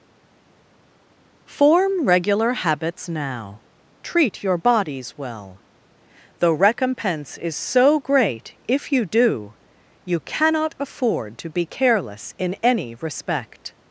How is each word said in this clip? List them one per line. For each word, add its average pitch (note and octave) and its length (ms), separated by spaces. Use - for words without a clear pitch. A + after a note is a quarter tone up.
Form F4 580
regular G3+ 480
habits E3 560
now, B2+ 540
treat - 400
your F#3 160
bodies E3+ 580
well. G#2+ 460
The E3+ 140
recompense F#3+ 840
is E3 200
so C#4 420
great A3+ 580
if C4+ 240
you B3+ 160
do, D3+ 480
you F3 140
cannot D#4+ 600
afford D3 600
to E3+ 100
be E3+ 160
careless E3 720
in F3+ 240
any F3 340
respect. - 800